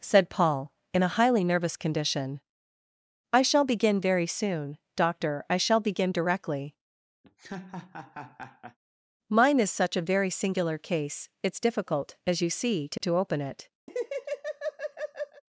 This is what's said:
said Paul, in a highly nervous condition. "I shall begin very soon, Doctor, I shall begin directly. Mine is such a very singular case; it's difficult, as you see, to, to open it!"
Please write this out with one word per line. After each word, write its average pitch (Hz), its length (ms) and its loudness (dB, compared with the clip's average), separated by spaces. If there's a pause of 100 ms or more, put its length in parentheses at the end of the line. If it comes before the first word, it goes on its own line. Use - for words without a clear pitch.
said 190 280 4
Paul, 156 440 0 (200)
in 185 100 4
a 175 120 0
highly 233 280 4
nervous 175 340 0
condition. 147 640 -2 (880)
"I 254 120 6
shall 285 200 4
begin 214 380 2
very 180 260 2
soon, 156 520 -4 (160)
Doctor, 165 540 -2
I 180 80 2
shall 226 220 2
begin 190 320 0
directly. 165 640 -2 (2500)
Mine 262 280 6
is 208 140 2
such - 240 0
a 180 60 0
very 190 280 0
singular 175 480 -2
case; 151 520 -6 (120)
it's - 180 -2
difficult, 190 560 -2 (100)
as 180 160 0
you 170 80 0
see, 165 400 -2
to, - 140 -8
to 170 160 0
open 170 240 0
it!" - 280 -10 (1900)